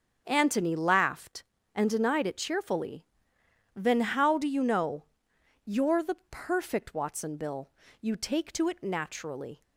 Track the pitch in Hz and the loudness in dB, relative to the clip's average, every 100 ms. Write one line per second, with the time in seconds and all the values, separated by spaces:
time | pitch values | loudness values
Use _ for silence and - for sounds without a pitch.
0 | _ _ - 285 294 226 170 160 165 190 | _ _ 0 2 4 2 0 2 4 4
1 | 160 - - - _ _ _ - 214 220 | 4 0 -14 -18 _ _ _ 0 2 4
2 | 226 302 185 - - 349 - 175 - 156 | 2 2 0 -4 -4 -4 -2 -4 -4 -10
3 | _ _ _ _ _ _ _ - 208 240 | _ _ _ _ _ _ _ -2 2 2
4 | 220 254 294 311 294 277 247 208 160 147 | 2 4 4 4 0 0 2 2 0 -4
5 | _ _ _ _ _ _ - 208 277 339 | _ _ _ _ _ _ -4 0 2 2
6 | 320 339 _ - - 359 - 208 - 156 | 0 -6 _ -16 -2 -2 -2 -6 -4 -4
7 | 147 - 156 151 151 139 143 _ - _ | -4 -4 -8 -6 -6 -6 -10 _ -20 _
8 | 220 220 - 302 - - 330 359 202 175 | -4 -4 -2 -2 -2 -2 -2 -2 -6 -4
9 | 151 - 160 135 131 143 _ | -6 -10 -10 -8 -10 -14 _